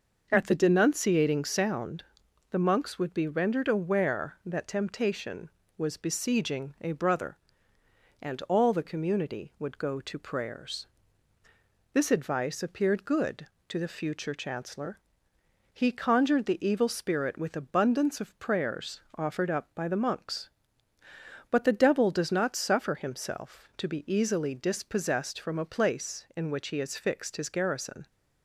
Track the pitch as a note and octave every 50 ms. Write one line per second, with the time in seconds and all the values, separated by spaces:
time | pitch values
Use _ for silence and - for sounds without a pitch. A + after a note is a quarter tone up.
0 | _ _ _ _ _ _ G#3+ G3+ - - F#3+ D#3+ F#3 F3+ F3+ F3+ G#3 D4 C#4+ -
1 | - G#3+ F3+ D#3+ D3+ D3+ D3+ D3 C#3+ - - - F#3+ G#3+ F3+ A#2+ A#2 F2 - E3+
2 | - _ _ _ _ _ _ _ _ _ - F#3 F3+ F#3 F#3+ A#3+ C#4+ - - -
3 | F3+ E3+ _ E3+ D#3+ D#3 D3 E3 F3 G#3 A3+ C4 C4 C#4 A3+ G3+ F3 E3 G3 G3
4 | F#3 D3 B2 G2+ D#2 D3+ - _ _ F3+ F3 D#3+ - - - G3+ G3+ G3+ - -
5 | A#3+ G3+ G3+ - - A2+ F#2 F2+ - D#3+ _ _ _ _ _ - D#3+ D#3 - -
6 | - E3 - - - A#3+ B3 A#3 D#3+ - C#3+ C3 C3+ C#3+ C#3+ _ - E3 D#3+ C#3+
7 | F3+ F3+ F3+ - - C#2 - _ _ _ _ _ _ _ _ _ _ _ _ _
8 | _ _ _ _ - D3 C3 - - - F3+ G#3 A#3+ A#3+ G#3+ F3 - - - D#3+
9 | D#3+ E3+ G3+ G3+ E3 - - G#2+ - - _ _ D3 C#3+ - _ - C#3+ C#3 C3+
10 | - - - C#3+ - - - C3 A#2 A2+ - - - - - - - _ _ _
11 | _ _ _ _ _ _ _ _ _ - _ _ _ _ _ _ _ _ _ C4
12 | D4 - C4 E3+ C#3 - C#3+ B2+ B2+ D3 - - - E3+ - - G3+ F#3+ G3+ G3+
13 | - - C#4+ D#4+ G#3+ - - - D3+ - _ _ _ _ - E3+ E3+ E3+ - -
14 | E3+ D#3 D3+ - - D3+ C#3+ - - C#3+ B2+ B2 C3 - - - C#3+ E3 G#3 _
15 | _ _ _ _ _ _ _ _ _ _ _ _ _ _ _ - B3+ B3 A#3+ -
16 | - B3+ A#3 B3 C#4 C4 D4 C#4 G#3+ - F3+ - - G3 G#3 G3 A#3+ A#3 - -
17 | - - E3+ D3 C#3 C3 - - D#3+ D#3+ - D#3 C#3+ _ - F3+ G3+ A#3+ A#3+ C#4+
18 | D4 D4 - - G#3 - _ _ - - G#3+ F3+ D3 A#2 - - - - - -
19 | _ _ - - D#3 D3+ - - F3+ F3 E3 D3 - _ _ - E3 E3+ F#3 G3+
20 | A#3+ B3+ F#3 - _ - - - - - _ _ _ _ _ _ _ _ _ _
21 | - - - - - - - - - _ - A#3+ A#3+ B3+ A3 - C4 C4+ D4+ C4
22 | A#3 G3 E3+ F#3 E3+ - F#3 F#3 A3 B3+ - - - - G3+ A#3+ - - D3+ -
23 | - C#3 B2+ - - - - - - - - - - _ _ - - D#3+ E3 D3+
24 | - - F#3+ G#3 A3+ G#3+ G#3+ E3+ D3+ C#3+ C3+ B2+ - F3 G3 - - _ - G3+
25 | E3 E3+ C#3 B2 - - - - - E3+ D#3+ D#3+ D#3+ - - - A3+ F3+ A#2+ C3+
26 | - - - - - _ _ E3+ E3 D#3 C#3+ C#3 - - D#3+ C#3+ C3+ C3+ - -
27 | - G3 - - - - - - D3+ - - F3 F#3 F#3 C#3+ C3 - - - D3+
28 | D3 _ _ _ _ _ _ _